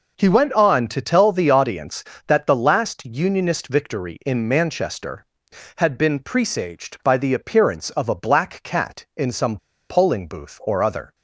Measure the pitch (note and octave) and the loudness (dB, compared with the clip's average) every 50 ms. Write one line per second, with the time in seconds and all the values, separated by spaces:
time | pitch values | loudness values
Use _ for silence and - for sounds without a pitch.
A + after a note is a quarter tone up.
0 | _ _ _ - G#3 F#3+ F3 A#3+ C#4+ C#4+ - A3 G#3 G3+ D#3+ B2+ A#2+ A2 - C#3 | _ _ _ 2 2 4 6 4 4 4 4 4 4 4 4 2 0 -2 -4 -8
1 | C3 - E3 F3+ G3+ G#3+ F#3 F#3 F3 C#3+ C3 C3+ C#3 C3 G2 D#2+ D2 - - - | -4 2 4 4 4 4 2 2 2 4 4 4 2 0 -4 -8 -10 -12 -14 -16
2 | - - - - _ - D3+ D3 - - C#3 B2 A#2 C#3+ E3+ G#3+ A#3 G#3 - - | -16 -18 -20 -20 _ 0 0 2 4 2 2 4 4 2 2 2 -2 -4 -10 -14
3 | - A#2+ A2+ C3 E3+ F#3+ G3 F#3+ F#3 E3+ D#3+ - - - B2 D3 C3+ - B2 G2+ | -16 -12 -6 -2 -2 0 0 0 0 -2 -2 -4 -6 -2 -2 -2 -2 -2 -8 -6
4 | F2+ F2 E2 - _ C3+ C3 A#2+ A2+ A2 B2+ D#3 E3+ D#3+ - - G#2 D#2+ - - | -6 -8 -12 -8 _ -4 -2 -2 0 0 0 0 0 -2 -4 -6 -6 -6 -6 -10
5 | - C#2+ C2+ - _ _ _ _ _ _ - - - - _ - E3+ D#3+ C3 A2+ | -10 -10 -10 -12 _ _ _ _ _ _ -20 -20 -20 -20 _ -2 0 0 2 0
6 | D#3 D#3 D3 C#3 C3+ - - B3+ A#3 - - A#2+ F#2+ F2 E2+ _ - - - - | 0 0 0 -2 _ -4 -2 -2 -2 -2 -4 -6 -6 -8 -10 _ -18 -20 -20 -2
7 | _ C3+ C3 B2+ C3+ C3+ B2+ A2+ _ - - A3+ G#3 A#2+ F2 D#2 - - - D3+ | _ 0 2 2 2 -2 -2 -2 _ 0 2 2 2 2 0 -4 -10 -6 -6 -4
8 | B2 A2 G#2+ F2+ - A2 C#3 D3+ F#3 - - - _ - - E3+ A2 - - - | -2 -2 -4 -4 0 2 2 2 2 -2 -12 -20 _ -4 -4 -4 -4 -4 -8 -20
9 | - _ _ - C#3 B2 A#2 - C#3 A#2 G#2+ G2 _ _ _ _ _ _ - F3+ | -20 _ _ -6 -4 -4 -2 -4 -4 -4 -4 -8 _ _ _ _ _ _ 2 2
10 | F#3+ F3+ B2+ G2+ F2+ D2+ - D#2+ C#2+ - - - - A2 G#2 F2+ G2+ A2 E2 D#2+ | 2 2 0 -2 -4 -10 -12 -14 -14 -16 -18 -10 -6 -2 0 0 0 0 -2 -6
11 | A#1+ - _ _ | -12 -12 _ _